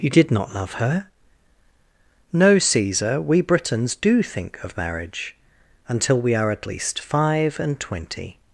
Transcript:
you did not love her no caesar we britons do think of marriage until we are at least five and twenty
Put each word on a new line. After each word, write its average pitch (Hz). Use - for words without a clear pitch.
you 143
did 156
not 104
love 98
her 156
no 190
caesar 110
we 160
britons 123
do 226
think -
of 95
marriage 85
until 123
we 120
are 110
at 104
least -
five 156
and 147
twenty 90